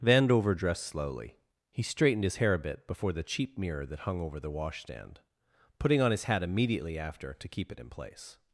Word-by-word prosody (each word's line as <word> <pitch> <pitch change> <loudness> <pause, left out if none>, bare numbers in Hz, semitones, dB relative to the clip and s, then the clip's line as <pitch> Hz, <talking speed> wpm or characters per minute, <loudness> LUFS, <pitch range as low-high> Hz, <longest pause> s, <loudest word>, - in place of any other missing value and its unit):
Vandover 120 -5 +7
dressed 85 -1 -1
slowly. 70 -5 -7 0.3
He 120 - -4
straightened 130 -4 +3
his 95 -1 0
hair 105 -5 +4
a - - -2
bit - - -8
before 95 -3 -2
the 80 - -4
cheap 130 - -4
mirror 80 -7 -4
that 75 +2 -10
hung 95 0 -4
over 80 -3 -6
the 75 - -8
washstand, 75 +1 -8 0.6
putting 150 -2 +4
on 125 - +6
his 110 - 0
hat 110 -5 +1
immediately 95 -3 0
after 80 -4 -8
to - - -13
keep - - -6
it - - -13
in - - -15
place. - - -14
90 Hz, 205 wpm, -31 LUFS, 80-115 Hz, 0.6 s, Vandover